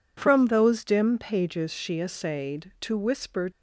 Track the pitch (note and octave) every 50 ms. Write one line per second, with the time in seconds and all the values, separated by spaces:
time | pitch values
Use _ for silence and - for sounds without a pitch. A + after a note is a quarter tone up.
0 | _ _ _ - - C#4+ C#4 C4+ B3+ A3+ A#3 A3 A3 A#3 A#3 A3 - - G#3 G#3
1 | G#3+ A3+ A#3+ A3 - - A3 F#3+ F3+ E3 - E3+ D#3+ D#3+ - - - - F3 D#3+
2 | F3 F#3 - - - D#3+ D3+ C#3+ C#3 C#3 C#3+ D3+ E3 F#3 _ _ - - A3 G#3
3 | G3+ A3+ C4+ - - - - F#3+ F3+ F#3 - _